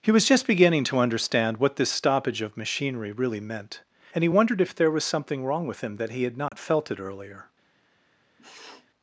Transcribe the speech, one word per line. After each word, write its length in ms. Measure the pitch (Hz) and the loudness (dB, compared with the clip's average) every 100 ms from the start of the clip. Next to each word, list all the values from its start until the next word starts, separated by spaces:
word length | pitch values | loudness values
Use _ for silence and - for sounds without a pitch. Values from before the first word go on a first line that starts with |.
He 80 | - | 6
was 140 | 220 | 4
just 220 | - 262 - | 6 4 4
beginning 360 | 185 175 160 | 6 6 6
to 120 | 123 131 | 0 2
understand 600 | 123 113 - 123 113 110 | 2 0 0 0 0 0
what 180 | 135 | 0
this 160 | - 151 | 0 -2
stoppage 500 | - 147 135 135 107 | 0 0 2 -2 -6
of 160 | 110 113 | -8 -8
machinery 540 | 107 - 139 123 104 | -8 -4 -6 -6 -8
really 280 | 107 127 107 | -4 -4 -4
meant, 420 | 107 110 104 - _ _ - | -8 -10 -12 -20 _ _ -8
and 80 | 170 | 0
he 60 | 170 | 2
wondered 340 | 180 226 202 | 4 2 2
if 120 | 175 | -2
there 160 | - 165 | 2 2
was 140 | 156 | 2
something 400 | - 160 143 139 | -2 -4 -4 -6
wrong 220 | 131 156 156 | -2 -4 -4
with 180 | 101 | -6
him 140 | 117 104 | -8 -6
that 140 | 113 | -6
he 100 | 123 | -2
had 160 | 123 120 | -4 -4
not 200 | 147 - | -8 -8
felt 320 | - 156 - | 0 0 0
it 80 | 98 | -8
earlier. 520 | 95 98 98 98 - _ _ _ _ _ _ _ _ _ - - - - _ _ | -8 -12 -16 -18 -20 _ _ _ _ _ _ _ _ _ -20 -20 -20 -20 _ _